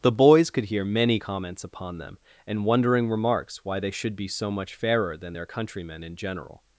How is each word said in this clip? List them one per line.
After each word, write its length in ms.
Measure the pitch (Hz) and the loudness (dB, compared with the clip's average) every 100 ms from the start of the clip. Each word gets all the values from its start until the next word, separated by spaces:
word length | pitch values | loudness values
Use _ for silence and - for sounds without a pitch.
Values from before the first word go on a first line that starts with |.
The 100 | 127 | 2
boys 380 | 110 139 156 165 | 8 10 10 6
could 140 | - | -2
hear 180 | 104 104 | -2 -2
many 360 | 98 110 117 113 | 0 2 2 2
comments 440 | - 98 90 87 | -2 -8 -8 -12
upon 360 | 90 - 92 87 | -14 -12 -10 -10
them, 220 | 73 101 _ - - | -12 -16 _ -20 -6
and 160 | 107 | -2
wondering 460 | 104 120 120 123 117 | 2 4 4 2 2
remarks 560 | 110 113 107 - - 98 | 0 0 0 -4 -12 -6
why 160 | 95 | -4
they 100 | 98 | -4
should 240 | - 113 98 | -4 -6 -6
be 140 | 98 | -8
so 200 | - 107 | -4 -4
much 240 | 101 92 | -4 -6
fairer 440 | - 113 117 92 80 | -4 0 2 0 -6
than 160 | 90 | -10
their 160 | 85 | -10
countrymen 580 | 85 - - 98 85 80 | -8 -8 -8 -8 -10 -12
in 140 | 82 85 | -12 -8
general. 480 | 98 92 71 80 _ | -6 -6 -10 -18 _